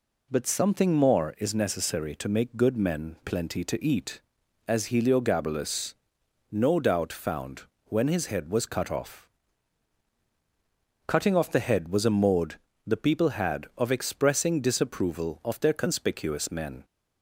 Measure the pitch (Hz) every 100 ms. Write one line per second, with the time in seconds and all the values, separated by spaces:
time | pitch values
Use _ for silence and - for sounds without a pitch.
0 | _ _ _ 131 - - 185 196 190 156
1 | 135 104 78 - 104 107 101 95 - 85
2 | 76 71 104 107 120 113 123 123 95 78
3 | 80 82 - 92 82 90 85 - 151 120
4 | - - _ _ _ _ - 113 101 120
5 | 117 131 117 85 78 76 76 - - _
6 | _ _ _ _ _ 104 127 175 123 87
7 | 80 - - 76 65 65 - _ _ 107
8 | 135 175 143 98 76 107 - - 85 73
9 | 62 - _ _ _ _ _ _ _ _
10 | _ _ _ _ _ _ _ _ _ _
11 | - 160 208 180 156 135 113 101 82 101
12 | 113 104 101 90 80 - _ _ - 110
13 | 147 151 165 - 90 73 - - 120 131
14 | - - 139 143 170 165 127 - 135 -
15 | 92 82 82 78 117 - 156 151 180 -
16 | 101 - 80 73 - 82 76 65 - _
17 | _ _